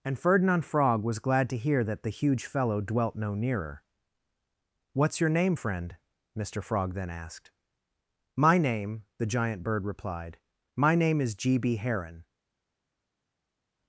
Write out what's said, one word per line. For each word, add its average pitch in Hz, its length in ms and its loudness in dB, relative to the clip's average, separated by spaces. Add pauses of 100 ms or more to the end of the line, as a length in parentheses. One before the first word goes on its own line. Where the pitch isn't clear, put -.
And 135 140 -2
Ferdinand 180 460 4
Frog 127 400 2
was 113 160 -2
glad 131 320 2
to 131 60 -4
hear 131 260 2
that 104 200 -4
the 113 60 -2
huge 135 360 0
fellow 113 360 0
dwelt 110 340 0
no 104 200 -4
nearer. 101 480 -4 (1080)
"What's 151 280 0
your 165 80 4
name, 170 260 2
friend?" 90 440 -4 (400)
Mister 104 240 -4
Frog 95 320 -2
then 92 160 -6
asked. 85 420 -12 (880)
"My 160 200 6
name" 110 460 -2 (140)
the 117 100 -2
giant 113 360 -2
bird 107 200 -2
replied 85 540 -8 (400)
"my 147 180 4
name 160 240 2
is 120 160 -2
G 127 220 2
B 120 180 0
Heron." 92 500 -6 (1600)